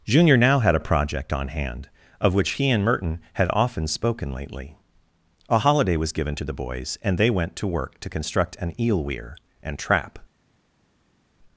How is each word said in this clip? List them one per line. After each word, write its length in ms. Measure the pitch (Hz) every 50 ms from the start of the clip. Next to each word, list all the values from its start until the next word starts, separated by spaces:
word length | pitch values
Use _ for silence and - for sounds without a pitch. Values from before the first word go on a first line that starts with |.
| _
Junior 300 | - 107 156 175 160 139
now 240 | 120 120 127 143 135
had 140 | 110 95 78
a 60 | 78
project 520 | - - 82 73 73 71 - 69 67 -
on 180 | - 67 69 67
hand, 380 | 73 80 71 64 60 65 69 _ _ _ _ _ _ _
of 140 | - 98 90
which 180 | 98 90 -
he 180 | - - 135 139
and 140 | 123 104 98
Merton 360 | 110 123 - - 85 80 85 - _ _
had 140 | - 92 85
often 360 | - 104 117 123 - - 80
spoken 460 | 78 - - - 117 113 - 73 69 65
lately. 420 | 65 69 - - 69 67 - - _ _ _ _ _ _ _ _ _ _ _ _ _ _
A 120 | _ 120
holiday 400 | 110 127 143 147 151 120 92 87
was 160 | 78 80 78 -
given 220 | - 73 71 73
to 80 | - 78
the 80 | 69 69
boys 440 | 67 67 62 64 64 64 - - - -
and 140 | 104 92
they 120 | 87 104 123
went 260 | 110 92 85 85 -
to 100 | - -
work 320 | 98 85 78 65 - _ _
to 80 | - -
construct 460 | - 85 78 - - 101 87 - -
an 160 | - 90 85 - -
eel 240 | 117 117 107 85 71
weir 320 | 71 67 57 57 58 67 - _ _ _ _
and 160 | - - 73
trap. 420 | - - - 101 85 71 - _ - - _ _ _ _ _ _ _ _ _ _ _ _ _ _ _ _ _ _ _ _ _ _ _ _ _ _